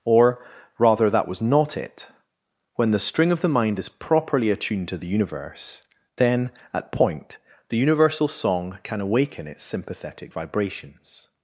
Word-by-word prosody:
Or, 120 Hz, +2 st, +5 dB, 0.4 s
rather, 110 Hz, -1 st, +5 dB
that -, -, +2 dB
was 90 Hz, +4 st, -8 dB
not 145 Hz, +5 st, +3 dB
it. -, -, -10 dB, 0.7 s
When 115 Hz, -2 st, +2 dB
the 105 Hz, -2 st, +2 dB
string 165 Hz, -, +3 dB
of 165 Hz, -, -1 dB
the 180 Hz, -, +2 dB
mind 110 Hz, -8 st, +1 dB
is 95 Hz, -, -5 dB
properly 150 Hz, -8 st, +1 dB
attuned 95 Hz, -3 st, -2 dB
to -, -, -5 dB
the 90 Hz, -, -10 dB
universe 105 Hz, 0 st, -4 dB, 0.3 s
then 125 Hz, 0 st, +2 dB, 0.2 s
at -, -, -6 dB
point -, -, -1 dB, 0.3 s
the 115 Hz, -, -3 dB
universal 155 Hz, +3 st, +4 dB
song 90 Hz, -8 st, -2 dB
can 110 Hz, -3 st, -5 dB
awaken 115 Hz, -, -1 dB
its 75 Hz, -, -11 dB
sympathetic -, -, -8 dB
vibrations. 90 Hz, -1 st, -7 dB
115 Hz, 150 wpm, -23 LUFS, 100-140 Hz, 0.7 s, Or